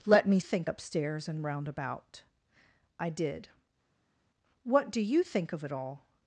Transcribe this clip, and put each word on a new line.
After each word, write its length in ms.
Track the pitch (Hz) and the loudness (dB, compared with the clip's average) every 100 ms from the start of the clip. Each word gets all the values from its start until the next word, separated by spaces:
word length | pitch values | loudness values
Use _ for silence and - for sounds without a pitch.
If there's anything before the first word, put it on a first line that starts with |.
"Let 220 | 208 208 196 | 8 6 8
me 120 | 190 | 2
think 300 | - 196 | 2 -2
upstairs 640 | 165 - - 170 147 156 151 | -2 -6 -4 -2 -2 -4 -6
and 140 | 156 | -4
round 260 | 151 143 143 | -4 -4 -6
about." 540 | 147 135 127 _ - _ _ _ _ _ _ _ - | -6 -6 -8 _ -20 _ _ _ _ _ _ _ -6
I 100 | 170 | -6
did. 400 | 160 156 - - _ _ _ _ _ _ _ _ _ _ _ | -2 -4 -4 -12 _ _ _ _ _ _ _ _ _ _ _
"What 280 | 247 277 196 | 2 2 2
do 100 | 233 | -2
you 220 | 208 302 | 2 0
think 300 | 359 202 165 | 2 -2 -2
of 100 | 160 | -6
it 80 | 147 | -6
all?" 340 | 135 131 139 _ _ | -6 -6 -10 _ _